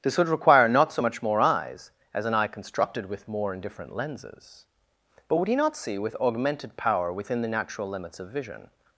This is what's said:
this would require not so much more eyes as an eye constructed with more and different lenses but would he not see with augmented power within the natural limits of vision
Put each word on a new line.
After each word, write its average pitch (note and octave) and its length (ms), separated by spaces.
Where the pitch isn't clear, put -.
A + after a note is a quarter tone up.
this C3+ 140
would E3+ 120
require D3 380
not C3+ 240
so - 100
much A#2 220
more G#2+ 200
eyes F2 500
as G#2+ 120
an A2+ 100
eye G#2+ 120
constructed - 600
with G2 220
more G#2 240
and F#2+ 80
different - 340
lenses - 720
but D#3+ 100
would F#3 120
he A#3+ 60
not D4+ 220
see G2+ 220
with A2 180
augmented B2+ 600
power F2+ 360
within A2 280
the A#2 80
natural G#2+ 400
limits F#2 300
of F#2 100
vision G#2 400